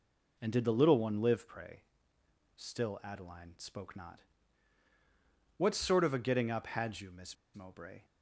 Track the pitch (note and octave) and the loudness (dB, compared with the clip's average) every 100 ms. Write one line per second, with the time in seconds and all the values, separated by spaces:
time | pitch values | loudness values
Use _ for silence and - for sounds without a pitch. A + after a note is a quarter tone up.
0 | _ _ _ _ A2+ A#2+ A2+ A2+ D3+ C3 | _ _ _ _ 0 2 2 6 8 6
1 | A2 G#2 A#2 A#2 - F2 F2 E2 _ _ | 4 2 4 2 -2 -16 -16 -18 _ _
2 | _ _ _ _ _ _ - - A2+ G2+ | _ _ _ _ _ _ -10 -2 -2 -2
3 | G#2 G2 F2 E2+ F2 E2+ - G2+ F#2 - | -8 -10 -12 -14 -16 -16 -14 -12 -12 -12
4 | F2 E2 _ _ _ _ _ _ _ _ | -14 -16 _ _ _ _ _ _ _ _
5 | _ _ _ _ _ _ F#3+ - - F#3 | _ _ _ _ _ _ 0 0 2 4
6 | E3 C3 A#2+ B2+ A#2 A2+ - A#2 A2+ F#2+ | 4 2 2 2 2 -2 -4 -4 -4 -6
7 | G2 F2+ F2+ - _ G#2 F#2 F2+ E2+ G2 | -14 -14 -16 -16 _ -18 -16 -14 -16 -16
8 | _ _ | _ _